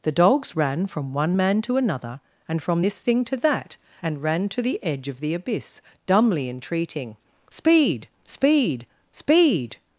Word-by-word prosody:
The 155 - 0
dogs 180 - +3
ran 155 +4 0
from 145 -7 -7
one 155 +6 0
man 195 +3 +2
to 250 +3 -1
another, 130 - -2 0.3
and 160 -1 -3
from 170 +1 0
this 200 +3 -1
thing 245 +1 +1
to 265 +3 -3
that, 300 +4 -1 0.3
and 155 -3 -4
ran 165 +6 0
to 245 +5 -3
the 250 - -2
edge 140 -6 -4
of 135 -1 -8
the 155 +2 -2
abyss, 195 +5 -6 0.2
dumbly 190 - +3
entreating 125 -2 -5 0.3
Speed, 320 -2 +3 0.2
speed, 265 - +1 0.3
speed! 290 - +3
175 Hz, 160 wpm, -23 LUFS, 145-240 Hz, 0.3 s, dogs